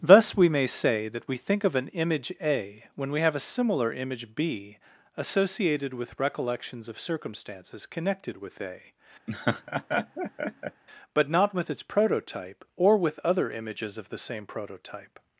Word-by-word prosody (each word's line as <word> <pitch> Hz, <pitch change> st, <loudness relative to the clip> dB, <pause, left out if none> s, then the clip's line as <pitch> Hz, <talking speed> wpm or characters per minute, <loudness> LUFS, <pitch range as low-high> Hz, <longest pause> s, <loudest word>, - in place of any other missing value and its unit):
Thus 200 Hz, +6 st, +11 dB
we 180 Hz, -3 st, +8 dB
may 145 Hz, -4 st, +3 dB
say 110 Hz, -3 st, +2 dB
that 120 Hz, +1 st, -8 dB
we 130 Hz, -, -2 dB
think 200 Hz, -, 0 dB
of 195 Hz, -8 st, +3 dB
an 130 Hz, +1 st, 0 dB
image 160 Hz, -3 st, -1 dB
A 110 Hz, -, -1 dB
when 140 Hz, 0 st, -4 dB
we 150 Hz, +2 st, +1 dB
have 160 Hz, -2 st, +4 dB
a 145 Hz, -, +1 dB
similar 205 Hz, -, +1 dB
image 125 Hz, -3 st, -6 dB
B 105 Hz, -9 st, -3 dB, 0.4 s
associated 175 Hz, -8 st, +1 dB
with 120 Hz, -1 st, -8 dB
recollections 120 Hz, -3 st, -3 dB
of 110 Hz, -, -10 dB
circumstances 105 Hz, -, -6 dB
connected 195 Hz, +3 st, -4 dB
with -, -, -13 dB
A, -, -, -10 dB, 2.2 s
but 150 Hz, -1 st, +4 dB
not 195 Hz, +5 st, +4 dB
with 175 Hz, -2 st, -2 dB
its -, -, -6 dB
prototype 205 Hz, -, -1 dB
or 200 Hz, +4 st, +7 dB
with 155 Hz, -5 st, -1 dB
other 180 Hz, +2 st, +2 dB
images 110 Hz, -1 st, -7 dB
of 105 Hz, -2 st, -11 dB
the -, -, -8 dB
same 110 Hz, -4 st, -3 dB
prototype. 100 Hz, -2 st, -11 dB
140 Hz, 150 wpm, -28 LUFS, 115-175 Hz, 2.2 s, Thus